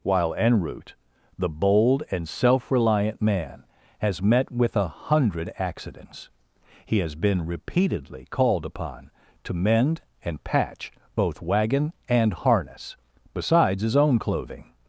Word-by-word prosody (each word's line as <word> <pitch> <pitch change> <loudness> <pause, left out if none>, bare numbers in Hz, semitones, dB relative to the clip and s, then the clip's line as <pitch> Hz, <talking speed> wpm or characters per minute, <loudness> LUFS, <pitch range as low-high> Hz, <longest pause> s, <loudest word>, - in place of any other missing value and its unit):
While 90 -4 +1
en 115 -2 +3
route, 80 - -8 0.4
the 90 -1 -1
bold 105 - +3
and 90 -4 -4
self 125 - +2
reliant 110 -4 +2
man 95 - -2 0.3
has 100 -4 -1
met 120 +6 +3
with 120 -1 0
a 100 -3 +2
hundred 95 - -1
accidents. 90 -3 -8 0.6
He 110 - 0
has 85 -6 -2
been 90 +2 0
repeatedly 85 - -3
called - - +1
upon - - -9 0.3
to - - -6
mend 115 - +2 0.2
and 85 -4 -6
patch - - -2 0.2
both - - -1
wagon 135 +9 +1 0.2
and 115 -3 +3
harness, - - -1 0.4
besides 155 - +3
his 115 +4 0
own 145 -4 +5
clothing. - - -6
105 Hz, 135 wpm, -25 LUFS, 90-125 Hz, 0.6 s, own